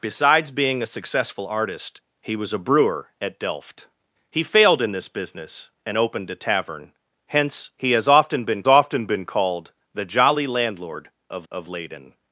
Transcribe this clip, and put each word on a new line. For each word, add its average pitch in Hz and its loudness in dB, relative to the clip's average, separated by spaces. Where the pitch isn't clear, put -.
Besides 147 2
being 131 0
a 113 -4
successful - -6
artist, 104 -6
he 110 -4
was 104 -4
a 101 -4
brewer 101 2
at 98 -6
Delft. - -8
He 156 -2
failed 185 6
in 107 0
this 95 -6
business 85 -10
and 107 -2
opened 113 -2
a 92 -6
tavern. 82 -4
Hence - -2
he 127 -2
has 113 2
often 143 4
been 101 -4
often 135 4
been 98 -2
called 90 -2
"the 104 -6
jolly 131 2
landlord 95 -6
of 90 -10
of 87 -10
Leyden." 78 -12